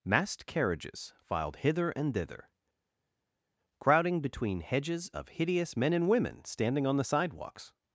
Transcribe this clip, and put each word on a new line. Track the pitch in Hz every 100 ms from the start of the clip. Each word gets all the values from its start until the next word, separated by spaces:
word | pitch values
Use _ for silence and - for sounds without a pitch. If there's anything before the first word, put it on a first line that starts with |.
Massed | 92 113 196 - -
carriages | 165 113 80 - - - _
filed | _ 82 76 -
hither | 139 160 170
and | - 147
thither, | 104 82 - - _ _ _ _ _ _ _ _ _ _ _ _ _
crowding | 143 156 175 175
between | 139 - 110 92
hedges | 82 131 147 170 175
of | 73 71
hideous | - 165 180 170 -
men | 139
and | 170 170
women | 233 123 -
standing | - - 113 143 135
on | 139
the |
sidewalks. | - 151 175 87 - - - _ _